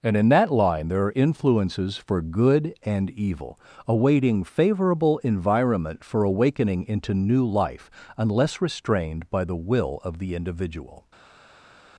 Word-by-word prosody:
And 110 -2 +2
in 110 +2 +5
that 220 - +6
line 90 - +2
there 95 +3 0
are 100 - -2
influences 110 - +1
for 95 -4 -3
good 130 - +2
and 100 -3 -2
evil, 100 -6 -7 0.3
awaiting 120 -2 +3
favorable 165 - +2
environment 105 - 0
for 110 -2 -1
awakening 100 -2 +1
into 105 -1 -4
new 115 +7 +2
life 105 -3 -3 0.3
unless 110 - 0
restrained 90 - -3
by 95 0 -2
the 90 +1 -6
will 110 +9 -2
of 90 -3 -8
the 90 -1 -7
individual. 85 -4 -8
105 Hz, 135 wpm, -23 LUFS, 90-130 Hz, 0.3 s, that